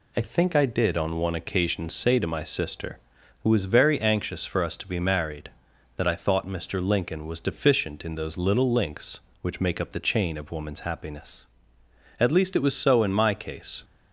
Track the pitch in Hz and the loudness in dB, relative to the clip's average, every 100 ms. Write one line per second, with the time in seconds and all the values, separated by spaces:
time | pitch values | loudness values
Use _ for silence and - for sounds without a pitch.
0 | _ - - - 175 151 135 117 110 82 | _ -6 -2 0 2 2 2 2 2 2
1 | 80 82 85 85 - 92 85 - 85 - | 0 0 0 -2 -2 0 0 -2 -4 0
2 | 123 127 87 80 78 - 82 - - - | 2 2 0 -4 -4 -4 -4 -4 -10 -12
3 | _ _ - _ 113 110 95 113 151 151 | _ _ -20 _ 2 2 4 4 4 2
4 | 107 107 - - - 95 85 - 95 87 | 2 0 -2 -8 -4 -2 -2 -4 -6 -2
5 | 92 92 80 76 - - _ _ _ - | 0 0 -2 -8 -14 -20 _ _ _ -2
6 | 87 87 - 95 92 92 - 95 92 101 | -2 0 0 0 0 -8 -4 -2 0 0
7 | 95 80 78 82 - - 147 135 78 76 | 0 -8 -8 -4 -6 2 2 2 -2 -10
8 | 82 80 80 87 90 107 131 120 80 78 | -8 -6 -6 0 2 2 2 0 -2 -6
9 | - - _ _ 90 - 90 87 87 104 | -12 -14 _ _ -6 0 -2 0 -4 -4
10 | - 113 90 76 76 80 76 76 90 82 | -2 0 0 -4 -8 -8 -6 -6 -6 -6
11 | 78 73 - - - _ _ _ _ _ | -8 -12 -14 -20 -20 _ _ _ _ _
12 | _ - 123 170 185 165 135 - 139 123 | _ 0 4 4 4 2 2 2 4 6
13 | 104 98 110 101 - 67 - - - _ | 6 4 2 2 -6 -10 -8 -10 -12 _
14 | _ | _